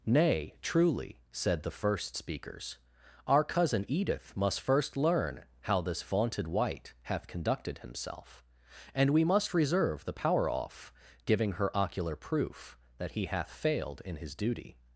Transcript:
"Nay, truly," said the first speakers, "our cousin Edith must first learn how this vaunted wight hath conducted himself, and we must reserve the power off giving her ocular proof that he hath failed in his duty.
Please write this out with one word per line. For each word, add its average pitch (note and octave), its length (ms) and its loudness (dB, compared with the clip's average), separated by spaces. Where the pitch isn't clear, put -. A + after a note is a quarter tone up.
"Nay, A#2 560 2
truly," D3+ 680 2
said F2 320 0
the E2+ 80 -2
first - 460 -2
speakers, - 600 -8
"our C#3 160 6
cousin D3+ 440 2
Edith C#3 500 -2
must G2 240 2
first C#3+ 340 0
learn C#3 500 0
how G2 200 0
this E2 220 -4
vaunted G#2 440 0
wight F2+ 460 -2
hath F#2 240 -4
conducted E2+ 520 -2
himself, - 640 -12
and C3+ 180 2
we D#3+ 140 4
must F#3+ 280 2
reserve D3+ 520 2
the F2 80 -6
power D3 360 2
off A#1+ 440 -6
giving G#2 280 4
her G2 220 0
ocular F2+ 400 0
proof - 640 -4
that E2+ 140 -4
he G#2 120 0
hath F2 260 -2
failed D#2+ 540 -2
in E2+ 120 -6
his D2 180 -8
duty. - 420 -4